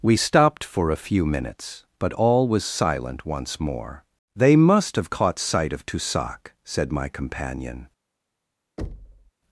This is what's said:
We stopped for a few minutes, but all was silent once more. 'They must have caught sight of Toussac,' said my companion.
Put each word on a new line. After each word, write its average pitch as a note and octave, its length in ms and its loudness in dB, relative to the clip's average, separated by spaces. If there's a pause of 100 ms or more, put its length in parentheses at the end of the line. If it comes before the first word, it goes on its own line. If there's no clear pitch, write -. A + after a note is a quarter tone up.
We A2+ 140 6
stopped - 480 4
for E2 280 0
a D2+ 120 -2
few F#2+ 220 2
minutes, C2+ 580 -4 (160)
but F#2 140 -2
all A#2+ 340 2
was A2 160 0
silent C2 640 -4
once C#2+ 340 -8
more. C2 460 -6 (300)
'They C3 200 6
must F3+ 400 6
have F#2+ 160 -2
caught - 300 0
sight D#2+ 340 -2
of - 140 -10
Toussac,' - 640 -6 (120)
said C#2+ 260 -4
my C#2 160 -4
companion. C2 800 -8 (1600)